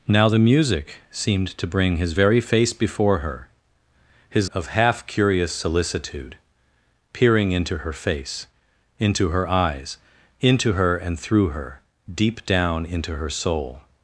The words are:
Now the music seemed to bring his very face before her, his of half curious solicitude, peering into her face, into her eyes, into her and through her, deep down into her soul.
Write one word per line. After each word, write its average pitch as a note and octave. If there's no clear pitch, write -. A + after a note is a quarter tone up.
Now G#2+
the A2
music A#2
seemed F#2+
to F#2
bring F#2
his E2+
very G2
face A#2
before G2+
her, C#2
his G2
of F2+
half A#2
curious F#2+
solicitude, E2
peering A2
into F2
her D#2+
face, -
into G2+
her F#2
eyes, E2
into B2+
her F2
and E2+
through G2+
her, C#2+
deep G#2+
down E2+
into E2+
her D2
soul. C#2+